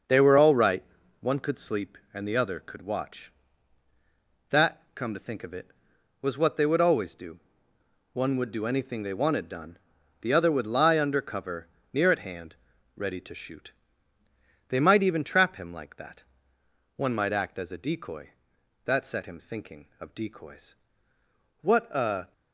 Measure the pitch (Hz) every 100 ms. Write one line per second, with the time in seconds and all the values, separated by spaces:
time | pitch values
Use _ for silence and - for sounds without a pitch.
0 | _ 131 139 139 151 131 107 92 - _
1 | _ _ 120 135 - - - 104 101 -
2 | _ 101 101 117 104 82 - - 90 101
3 | 71 - - _ _ _ _ _ _ _
4 | _ _ _ _ _ 143 160 - _ -
5 | 120 101 - 104 87 90 - _ _ _
6 | _ _ 135 127 156 156 151 165 175 139
7 | 90 - 85 82 _ _ _ _ _ _
8 | _ 127 131 131 123 107 110 135 127 117
9 | 101 98 151 135 85 85 80 90 _ _
10 | _ _ 113 147 165 143 107 123 160 160
11 | 143 139 - 101 92 85 - _ _ 135
12 | 180 170 101 87 85 - _ _ _ -
13 | 98 92 - 85 - 78 - _ _ _
14 | _ _ _ _ _ _ _ 127 160 202
15 | 190 165 135 185 185 - 85 85 73 -
16 | - - _ _ _ _ _ _ _ -
17 | 135 113 101 104 92 - 90 87 143 165
18 | - 78 73 _ _ _ _ _ - 135
19 | - 110 90 85 - 113 - 76 73 _
20 | 82 - 110 - 78 71 - _ _ _
21 | _ _ _ _ _ _ 156 226 - 143
22 | 113 98 90 _ _